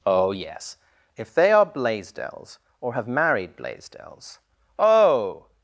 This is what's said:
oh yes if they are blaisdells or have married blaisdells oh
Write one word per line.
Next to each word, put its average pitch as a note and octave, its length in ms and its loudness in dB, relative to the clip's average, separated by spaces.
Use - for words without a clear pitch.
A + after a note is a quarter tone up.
oh F#2+ 260 2
yes F2 460 -12
if - 180 -14
they F#3 180 4
are G#3 140 6
blaisdells - 920 -8
or A#2+ 140 -8
have A#2 140 -6
married B2+ 480 -2
blaisdells - 800 -16
oh F3+ 680 2